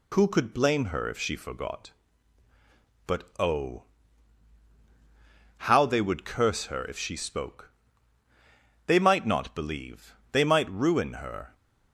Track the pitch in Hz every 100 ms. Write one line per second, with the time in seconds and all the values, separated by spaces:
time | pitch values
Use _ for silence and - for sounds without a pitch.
0 | _ - 202 175 117 123 139 151 110 71
1 | 58 57 - 76 - 67 62 - - _
2 | _ _ _ _ _ _ _ _ _ _
3 | - 90 - - 90 76 67 58 _ _
4 | _ _ _ _ _ _ _ _ _ _
5 | _ _ - _ _ _ - 127 143 120
6 | 98 90 - - 113 95 - 67 64 -
7 | - - - - 69 - - _ _ _
8 | _ _ _ _ _ _ _ _ - 175
9 | 190 190 113 80 65 - 78 76 64 57
10 | - _ _ 131 147 156 131 95 147 156
11 | 76 62 67 53 - _ _ _ _